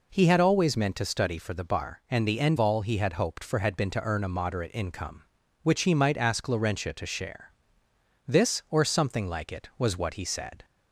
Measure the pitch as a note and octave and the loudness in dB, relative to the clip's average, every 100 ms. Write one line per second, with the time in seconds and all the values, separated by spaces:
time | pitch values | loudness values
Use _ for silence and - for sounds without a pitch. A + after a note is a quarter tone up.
0 | _ - F3 F3 F3+ G3+ E3 A#2+ G2+ - | _ 4 6 8 6 4 2 2 0 -2
1 | G#2 - F#2 E2 - F2 F2 F2+ - - | -4 0 -2 -2 -8 -8 -2 -2 -2 -12
2 | _ B2 G#2+ A2 D3 D3+ G#2+ A2 G2+ G#2 | _ 0 2 2 2 4 2 2 0 0
3 | G2+ - F2 - - G2 G#2 F2+ G2 A#2 | 0 0 -4 -4 -4 -2 -2 -2 -2 -2
4 | A2 G#2 G2 F2+ F2+ F2+ E2+ A2+ F#2+ - | -2 -2 -2 -2 -4 -4 -6 -6 -6 -6
5 | E2 D#2 _ _ _ _ D#3+ D#3+ F#3+ D#3 | -12 -12 _ _ _ _ 0 2 2 4
6 | C#3 D3 A#2 A2 - A#2 G#2+ G2 - - | 2 2 0 -2 -2 0 0 0 -6 -8
7 | F2 - F#2 - - _ _ _ _ _ | -10 -8 -10 -12 -20 _ _ _ _ _
8 | _ _ - C#3 A#3 - _ D#3 D3 - | _ _ 2 4 4 -2 _ 0 2 0
9 | C#3+ A#2+ F#2+ E2 D#2+ D2+ - _ A#2+ F2+ | 0 -2 -4 -6 -8 -12 -14 _ -2 0
10 | E2+ - F2 - B1 - - _ _ | -4 -4 -6 -6 -8 -14 -20 _ _